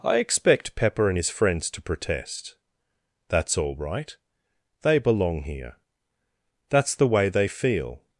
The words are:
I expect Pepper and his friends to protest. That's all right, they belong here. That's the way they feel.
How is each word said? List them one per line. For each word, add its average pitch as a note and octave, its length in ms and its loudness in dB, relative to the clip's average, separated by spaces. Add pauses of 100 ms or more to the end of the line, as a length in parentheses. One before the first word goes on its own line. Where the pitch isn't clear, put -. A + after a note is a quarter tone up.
I - 140 2
expect - 560 0
Pepper G#2+ 360 2
and F#2 100 0
his E2+ 120 -2
friends F2 420 0
to - 100 -14
protest. - 720 -8 (720)
That's - 280 0
all C#2+ 200 -2
right, D#2 380 -8 (680)
they D#3 160 2
belong F#2 460 0
here. C2+ 320 -10 (920)
That's - 260 0
the C3+ 140 4
way G2+ 220 4
they G2+ 180 2
feel. D#2 540 -4 (180)